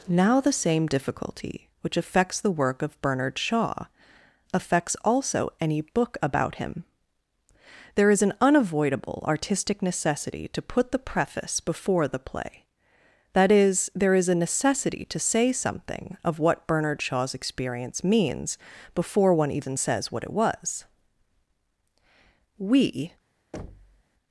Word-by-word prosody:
Now 190 Hz, +9 st, +5 dB
the 285 Hz, 0 st, +2 dB
same 160 Hz, -8 st, +2 dB
difficulty 135 Hz, -3 st, -6 dB
which -, -, -4 dB
affects 185 Hz, +2 st, +1 dB
the 215 Hz, -, +1 dB
work 130 Hz, -6 st, -1 dB
of 150 Hz, 0 st, -6 dB
Bernard 130 Hz, -2 st, -2 dB
Shaw 230 Hz, -1 st, -1 dB, 0.7 s
affects 175 Hz, -1 st, +1 dB
also 260 Hz, +5 st, +1 dB
any 155 Hz, -2 st, -1 dB
book 235 Hz, +10 st, -2 dB
about -, -, 0 dB
him. -, -, -9 dB, 1.1 s
There 205 Hz, 0 st, +6 dB
is 205 Hz, -, +5 dB
an 200 Hz, -3 st, +3 dB
unavoidable 170 Hz, -, +3 dB
artistic 200 Hz, +6 st, -1 dB
necessity 175 Hz, -5 st, -2 dB
to -, -, -6 dB
put 250 Hz, 0 st, -1 dB
the 265 Hz, -, 0 dB
preface 265 Hz, -, -3 dB
before 170 Hz, -1 st, 0 dB
the 130 Hz, 0 st, -6 dB
play; 130 Hz, -, -11 dB, 0.7 s
that 190 Hz, +2 st, +6 dB
is, 195 Hz, -2 st, +5 dB
there 190 Hz, 0 st, +3 dB
is 185 Hz, -1 st, +3 dB
a 175 Hz, -1 st, +3 dB
necessity 275 Hz, +11 st, +1 dB
to -, -, -7 dB
say 235 Hz, +3 st, +3 dB
something 185 Hz, -6 st, -6 dB
of 170 Hz, -2 st, -1 dB
what 165 Hz, +2 st, +1 dB
Bernard 155 Hz, -3 st, -1 dB
Shaw's 130 Hz, 0 st, -2 dB
experience 125 Hz, -2 st, -6 dB
means 215 Hz, +5 st, +1 dB, 0.4 s
before 185 Hz, +2 st, +3 dB
one 155 Hz, -3 st, +2 dB
even 135 Hz, -1 st, -5 dB
says 135 Hz, -, -1 dB
what -, -, -6 dB
it -, -, -9 dB
was. -, -, -1 dB, 1.7 s
We 255 Hz, +7 st, +1 dB
180 Hz, 130 wpm, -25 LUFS, 150-210 Hz, 1.7 s, There